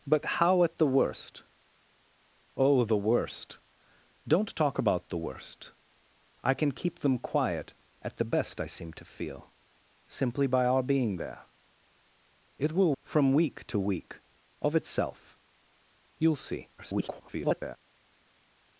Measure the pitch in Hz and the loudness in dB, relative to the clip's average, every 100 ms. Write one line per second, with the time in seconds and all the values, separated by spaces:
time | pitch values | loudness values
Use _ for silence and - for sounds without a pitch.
0 | - 147 - - 170 185 170 - 147 131 | 2 0 0 2 4 6 2 4 4 4
1 | 85 - - - - _ _ _ _ _ | 2 -2 -14 -18 -20 _ _ _ _ _
2 | _ _ _ _ _ - 135 135 110 104 | _ _ _ _ _ 0 4 4 4 2
3 | 104 117 80 - - - _ _ _ _ | 4 2 0 -8 -14 -18 _ _ _ _
4 | _ _ - 170 214 - 147 - 113 90 | _ _ 0 0 0 0 0 2 2 0
5 | _ 85 80 65 - - - _ _ _ | _ -4 -4 -8 -14 -18 -20 _ _ _
6 | _ _ _ _ 120 135 147 127 175 - | _ _ _ _ -2 0 -2 -2 -6 -2
7 | 143 123 - 147 120 82 - _ _ _ | 0 0 -2 -2 0 -2 -6 _ _ _
8 | 107 - 113 160 - - 80 - 82 - | -12 -4 -2 -2 -2 -6 -6 -6 -6 -12
9 | - - 80 69 - _ _ _ _ _ | -18 -8 -8 -8 -16 _ _ _ _ _
10 | _ - 127 123 139 127 123 131 127 139 | _ -4 -2 0 0 2 4 2 2 0
11 | 117 90 71 58 - _ _ _ _ _ | 0 -2 -6 -8 -18 _ _ _ _ _
12 | _ _ _ _ _ - 151 165 180 139 | _ _ _ _ _ -6 -2 2 0 0
13 | - 156 135 139 165 - - 107 98 92 | 0 2 4 4 0 -4 -4 -2 0 -2
14 | - - _ _ _ _ 147 160 - - | -6 -20 _ _ _ _ 0 0 0 -2
15 | 76 - - _ _ _ _ _ _ _ | -2 -6 -20 _ _ _ _ _ _ _
16 | _ _ 160 151 - 73 - - - 101 | _ _ 0 0 -4 -8 -8 -20 -6 -4
17 | - - - 82 76 - 71 60 _ _ | -4 -10 -10 -4 -2 -2 -6 -12 _ _
18 | _ _ _ _ _ _ _ | _ _ _ _ _ _ _